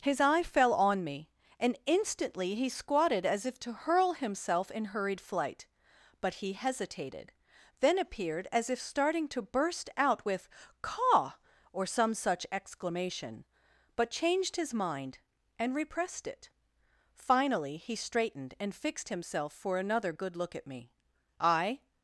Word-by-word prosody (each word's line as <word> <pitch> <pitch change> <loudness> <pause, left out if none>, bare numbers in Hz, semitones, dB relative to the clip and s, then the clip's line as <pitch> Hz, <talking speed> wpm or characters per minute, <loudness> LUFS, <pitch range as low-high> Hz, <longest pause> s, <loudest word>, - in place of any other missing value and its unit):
His 280 0 +1
eye 290 +4 +7
fell 270 -7 +5
on 195 -1 +4
me, 150 0 -8 0.3
and 240 +2 +2
instantly 305 - +1
he 260 +3 0
squatted 285 - +3
as 200 +3 +1
if 255 0 -4
to 240 - -7
hurl 355 +8 +4
himself 195 - -2
in 220 +1 -4
hurried 200 -2 -2
flight, - - -4 0.5
but 190 -2 -1
he 195 -1 -5
hesitated, 205 - -5 0.5
then 310 +8 +6
appeared 180 - -4
as 235 +1 +2
if 255 -1 -1
starting 305 +2 +1
to 250 -3 -4
burst 295 - -1
out 255 -6 +3
with 190 -3 -2 0.3
"Caw" - - +3 0.4
or 190 - -1
some 225 +3 +2
such 185 -4 0
exclamation, 180 - -5 0.5
but 235 0 +2
changed 350 +8 +1
his 330 -7 -2
mind 155 - -3 0.4
and 240 +3 0
repressed 330 +7 -3
it. - - -11 0.6
Finally 245 - +2
he 225 +8 -7
straightened 205 - -2
and 200 -2 -4
fixed 305 +5 -4
himself 170 -6 -4
for 185 +3 -3
another 195 -2 0
good 185 +2 -6
look 175 0 -5
at - - -12
me. 125 -3 -13 0.5
I 170 +10 +3
225 Hz, 145 wpm, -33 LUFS, 185-280 Hz, 0.6 s, eye